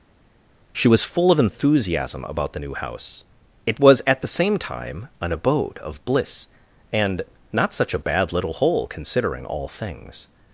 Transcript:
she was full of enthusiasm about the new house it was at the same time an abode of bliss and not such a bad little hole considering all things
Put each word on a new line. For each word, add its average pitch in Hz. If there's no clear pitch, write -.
she -
was 113
full 180
of 151
enthusiasm 92
about 76
the -
new 71
house -
it -
was 135
at 135
the -
same 190
time 64
an 87
abode 123
of -
bliss -
and 98
not -
such -
a 82
bad 82
little 85
hole 151
considering 76
all -
things -